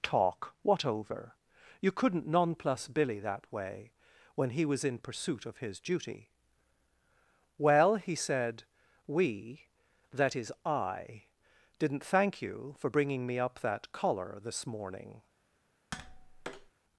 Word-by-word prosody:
"Talk - - +2
what 205 -4 +5
over?" 110 -1 -4 0.4
You 190 - +3
couldn't 180 - +1
nonplus 165 -4 +2
Billy 130 -6 +1
that 100 -1 -5
way, 100 -3 -7 0.4
when 130 - +1
he 160 +7 +1
was 145 -2 0
in 135 -4 0
pursuit - - -5
of - - -10
his 95 -5 -8
duty. 175 - -4 1.3
"Well," 150 +8 +8
he 185 -4 -4
said, 120 -7 0 0.4
"we 130 - -1 0.4
that - - +3
is, - - -4
I - - -3 0.5
didn't 145 -2 0
thank 195 0 +3
you 135 +2 -8
for - - -1
bringing 140 -4 +1
me 125 0 -1
up 125 0 -1
that - - -3
collar 100 +3 -2
this 115 +3 -5
morning. 100 -5 -10
140 Hz, 125 wpm, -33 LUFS, 115-165 Hz, 1.3 s, Well